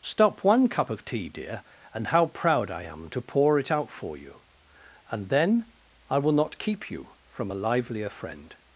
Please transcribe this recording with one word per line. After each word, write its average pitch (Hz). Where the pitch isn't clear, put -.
Stop -
one 233
cup -
of 110
tea, 101
dear, 80
and 113
how 170
proud 135
I 87
am 80
to 127
pour 143
it 135
out 151
for 80
you 69
and 104
then 175
I 143
will 147
not 151
keep -
you 73
from 101
a 98
livelier 113
friend. 76